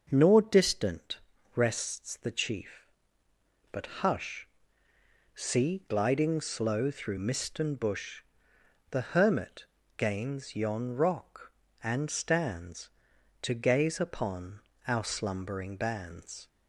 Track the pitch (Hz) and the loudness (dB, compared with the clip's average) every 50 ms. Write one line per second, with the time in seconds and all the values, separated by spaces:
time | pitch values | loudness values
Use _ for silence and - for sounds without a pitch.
0 | _ - 135 135 151 180 214 220 214 220 - 196 175 - - - - 95 85 80 | _ 2 6 8 8 10 10 8 6 8 6 6 6 6 -2 -2 -2 -4 -4 -6
1 | _ _ - - - _ _ _ _ _ _ 120 120 113 - - - - - - | _ _ -14 -14 -14 _ _ _ _ _ _ 2 2 2 2 -4 -6 -8 -10 -10
2 | - - - - - 120 - - - - 113 92 - - - - _ _ _ _ | -12 -14 -14 -6 -8 -6 -4 -4 -4 -4 -4 -6 -8 -14 -20 -20 _ _ _ _
3 | _ _ _ _ _ _ _ _ _ _ _ _ _ _ - 101 - - - - | _ _ _ _ _ _ _ _ _ _ _ _ _ _ -10 -10 -8 -8 -8 0
4 | - 190 139 - - - - - - _ _ _ _ _ _ _ _ _ _ _ | 0 2 2 0 -4 -10 -12 -12 -16 _ _ _ _ _ _ _ _ _ _ _
5 | _ _ _ _ _ _ _ - - - - 127 123 160 185 190 - _ 110 101 | _ _ _ _ _ _ _ -10 -6 0 2 2 2 2 0 -4 -4 _ 0 2
6 | 104 120 135 139 156 156 165 156 - - - - 110 110 107 107 123 143 135 - | 4 4 4 2 2 2 2 -2 -2 -6 -4 -2 0 0 2 0 0 -2 -4 -4
7 | - - 98 92 95 113 131 - - - - - 156 151 143 123 117 107 98 - | -6 -4 -4 -2 -2 -2 -2 -2 -6 -6 -4 -4 -2 -2 -2 0 -2 -2 -2 -2
8 | - - - - _ _ _ _ _ _ _ _ _ _ _ _ _ _ - 131 | -8 -12 -14 -16 _ _ _ _ _ _ _ _ _ _ _ _ _ _ -4 -4
9 | 120 - - 170 196 220 180 110 85 - _ - - _ _ _ _ _ _ - | -4 0 4 4 6 6 4 2 -2 -6 _ -20 -20 _ _ _ _ _ _ -2
10 | 120 107 101 101 113 135 139 135 131 - - 107 107 107 107 113 123 123 120 127 | 0 0 0 -2 -4 -4 -6 -6 -8 -8 -4 -2 -2 0 0 -2 -4 -4 0 2
11 | 156 180 175 131 - _ _ - - - _ _ _ _ _ _ - 113 120 135 | 2 2 2 -2 -10 _ _ -20 -20 -20 _ _ _ _ _ _ -4 -2 0 0
12 | 151 147 - - - - 165 170 170 123 90 85 87 90 82 - - - _ _ | -2 -2 -4 -6 0 2 2 2 2 0 -4 -6 -10 -12 -14 -16 -18 -18 _ _
13 | _ _ _ _ _ _ _ _ - - 123 117 117 131 123 139 151 160 160 - | _ _ _ _ _ _ _ _ -4 -4 -4 2 4 4 4 4 4 0 0 -4
14 | 180 175 - - 123 101 95 90 90 90 98 104 _ _ _ _ _ - 123 113 | -6 -6 -2 -4 -2 -2 -2 -6 -10 -12 -14 -16 _ _ _ _ _ 0 0 0
15 | 107 - - - 113 101 95 95 92 95 101 95 92 95 98 95 113 113 113 104 | 0 -2 -6 -4 -4 -4 -2 -4 -6 -6 -6 -6 -6 -8 -4 -2 -2 -2 -2 -4
16 | 90 85 85 87 - - - - - _ _ _ _ | -8 -10 -14 -16 -16 -16 -16 -16 -18 _ _ _ _